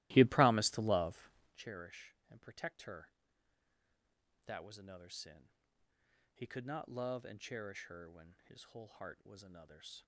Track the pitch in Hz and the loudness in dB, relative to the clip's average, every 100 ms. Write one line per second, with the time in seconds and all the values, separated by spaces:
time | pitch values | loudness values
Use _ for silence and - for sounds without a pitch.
0 | _ 135 123 - 131 110 104 - 110 95 | _ 10 10 10 8 8 2 0 2 4
1 | 85 - - _ _ - 120 95 87 - | 2 -6 -20 _ _ -16 -14 -12 -14 -16
2 | - _ _ 113 - - - - - 85 | -20 _ _ -20 -18 -8 -8 -8 -12 -12
3 | - _ _ _ _ _ _ _ _ _ | -14 _ _ _ _ _ _ _ _ _
4 | _ _ _ _ - 98 92 104 95 92 | _ _ _ _ -10 -10 -10 -16 -16 -16
5 | 87 - 80 76 64 _ _ _ _ _ | -14 -14 -14 -20 -20 _ _ _ _ _
6 | _ _ _ _ 120 131 123 151 - 123 | _ _ _ _ -10 -10 -8 -8 -8 -6
7 | 123 127 123 104 - 120 104 98 - 87 | -4 -6 -8 -14 -10 -8 -8 -12 -14 -14
8 | 82 85 82 90 - - - 117 107 - | -16 -18 -20 -20 -20 -20 -18 -16 -18 -12
9 | 92 - - 101 98 87 78 78 - - | -12 -12 -18 -20 -18 -18 -20 -18 -18 -18